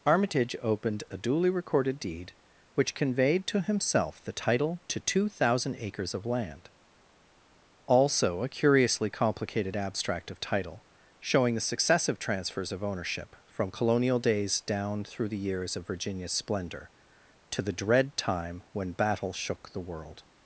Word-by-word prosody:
Armitage 150 -6 +3
opened 110 -1 -1
a 95 - -7
duly 150 - +2
recorded 140 -7 0
deed 85 - -8 0.4
which - - +1
conveyed 145 +6 +2
to 205 -1 +1
himself 205 +2 +1
the - - -8
title 150 +9 +1
to - - -2
two 200 +2 +2
thousand 125 - +1
acres 100 -4 -6
of 100 - -6
land; 115 - -4 1.1
also 125 -8 +4
a 125 - -2
curiously 135 -7 +4
complicated 110 -2 -1
abstract 95 -1 -3
of - - -14
title - - -4 0.3
showing 125 -3 +3
the 115 - -2
successive - - +3
transfers 95 +1 -3
of 95 0 -7
ownership 95 -4 -4
from - - -4
colonial 120 +4 +2
days 105 -5 +2
down 105 0 -3
through 110 +1 -5
the 110 - -4
years 95 -2 -3
of 85 - -8
Virginia's 95 -1 -5
splendor 95 -6 -3 0.6
to - - -1
the - - -3
dread 120 +9 +3
time 85 0 -3
when 95 -4 -5
battle 100 -1 0
shook - - -6
the - - -7
world. 80 -3 -12
110 Hz, 145 wpm, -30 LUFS, 95-130 Hz, 1.1 s, also